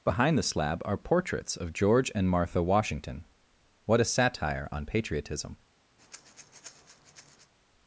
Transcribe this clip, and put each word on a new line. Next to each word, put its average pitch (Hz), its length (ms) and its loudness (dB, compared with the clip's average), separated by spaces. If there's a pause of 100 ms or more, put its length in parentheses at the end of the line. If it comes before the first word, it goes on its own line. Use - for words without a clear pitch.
Behind 127 320 4
the 110 80 2
slab 78 400 -2
are 101 140 -2
portraits - 580 -2
of 85 180 -8
George 113 420 4
and 98 120 2
Martha 87 360 2
Washington 90 600 0 (640)
(what 117 160 4
a 117 40 4
satire 76 680 0
on 73 160 -6
patriotism - 720 -4 (2250)